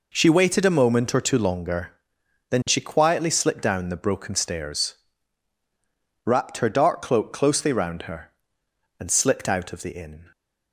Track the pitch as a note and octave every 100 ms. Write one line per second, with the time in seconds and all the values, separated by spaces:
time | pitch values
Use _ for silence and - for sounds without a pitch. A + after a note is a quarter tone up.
0 | _ - E3 E3 F#3 D#3 F#3+ D#3+ B2 A#2+
1 | A#2+ C3+ - B2+ G2 F2+ E2+ F2 - _
2 | _ _ _ _ _ B2+ - - - -
3 | D#3 E3+ E3 - D#3+ - A2+ F#2 F2+ F2
4 | G#2 F#2+ - G2+ - E2+ D2 D2 - -
5 | _ _ _ _ _ _ _ _ _ _
6 | _ _ - B2 - - A#2 B2 D#3+ -
7 | - A#2 - - C#3 C#3+ D#3 A#2 F2 E2+
8 | - E2 - _ _ _ _ _ _ _
9 | F2 - C3+ - - F#2 F2+ F2 F2+ E2+
10 | D#2+ D#2 E2+ _ _ _ _